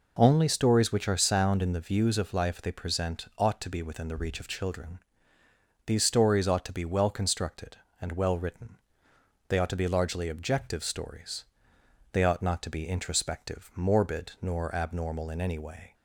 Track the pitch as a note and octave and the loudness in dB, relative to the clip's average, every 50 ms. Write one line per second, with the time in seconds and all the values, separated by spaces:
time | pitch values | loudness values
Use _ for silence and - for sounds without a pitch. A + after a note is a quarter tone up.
0 | _ _ _ - A#2 B2+ D3 D#3 D#3+ D3+ - - - B2+ A#2+ A#2 A2+ - - G2 | _ _ _ 6 6 6 8 6 4 2 2 4 4 6 6 6 6 4 0 0
1 | - G#2+ F#2+ F2+ - - G#2 G2 F#2+ G2 G2 F#2+ F#2 F2+ F2 E2+ E2 - F#2+ G2+ | 0 0 0 0 2 2 4 4 4 4 2 2 2 0 0 -2 -2 0 2 2
2 | A2 A2+ G#2+ G#2+ F#2 - - F#2 F2 F2 E2+ - - F2 - - - F2 D#2+ - | 4 4 2 0 -2 -2 0 0 0 0 -2 -4 -8 -8 -8 -6 -6 -4 -2 -2
3 | E2+ E2 E2 - - - _ - G2+ G#2+ G2+ _ - F2+ F2 E2+ E2 D#2+ D#2 - | -2 -4 -4 -6 -10 -16 _ 0 0 0 0 _ -8 -6 -6 -6 -6 -6 -8 -8
4 | E2 D#2+ D#2+ D#2+ E2+ D#2+ - - - - - - G2 F#2+ F2 - D#2+ E2 F2 F#2 | -6 -6 -4 -4 -4 -6 -6 -8 -10 -10 -8 -4 -4 -4 -4 -6 -10 -12 -14 -16
5 | _ _ _ _ _ _ _ _ _ _ _ _ _ _ _ _ _ - A2 G#2+ | _ _ _ _ _ _ _ _ _ _ _ _ _ _ _ _ _ 0 0 2
6 | - - - B2 A2+ G#2+ G#2 G2+ F#2 F#2+ F2+ F2+ - - F2+ F2+ E2+ E2 F2+ G2 | 2 4 6 6 6 6 6 4 4 2 2 0 0 -6 -8 -6 -6 -2 2 2
7 | G2+ G#2 - - G2+ F2+ - - F2+ D2+ _ - - - - - _ _ _ _ | 2 2 2 -2 -2 -2 -2 -2 -4 -6 _ -12 -18 -18 -20 -20 _ _ _ _
8 | F2+ F2 E2+ F2+ F#2+ F#2 F2+ F2 F2+ E2+ - - A2+ A2+ - _ _ _ _ _ | -8 -6 -2 0 2 2 2 0 -2 -6 -8 -10 -18 -18 -18 _ _ _ _ _
9 | _ _ _ _ _ _ _ _ _ _ G2 F#2 F2+ - G2+ F2+ F#2 F2 F#2 F2+ | _ _ _ _ _ _ _ _ _ _ 2 2 2 0 0 -2 0 2 2 2
10 | F2+ F2 - F2+ E2+ E2 D#2 D#2 - - C3 C#3 - - - D#2 - - - - | 0 0 -2 -4 -4 -4 -6 -6 -2 -2 -2 -2 -2 -4 -6 -4 -4 -6 -6 -6
11 | D#2+ - - - - - - - - _ _ _ _ _ _ _ _ _ _ _ | -8 -10 -12 -16 -12 -12 -12 -12 -12 _ _ _ _ _ _ _ _ _ _ _
12 | - _ - F#2+ F#2 F2+ E2+ - F#2+ F2+ F2 - - F2 E2 D#2+ D#2 E2 F#2 F2+ | -20 _ 2 4 4 4 4 2 0 -2 -2 -2 -6 -8 -6 -6 -4 -4 -4 -4
13 | - - - - - - E2 - _ - - - - - _ - F2 F#2+ G2+ G#2+ | -4 -2 -4 -2 -2 -2 -8 -8 _ -12 -12 -12 -14 -14 _ -2 0 2 4 2
14 | G2+ F2 D#2+ D#2+ F2 - - _ - F#2 F2 E2+ E2+ D#2+ - F2 E2 D#2+ F2 F2 | 2 0 -2 -8 -8 -12 -14 _ -6 -4 -4 -4 -4 -4 -4 -4 -4 -4 -4 -6
15 | E2 D#2+ D#2+ D#2+ D#2+ D#2+ D#2+ E2 F2+ F#2 E2 D#2 D#2 D#2 D#2 D2+ F2 - _ _ | -6 -6 -6 -6 -8 -6 -6 -4 -2 -4 -4 -4 -8 -12 -14 -16 -20 -20 _ _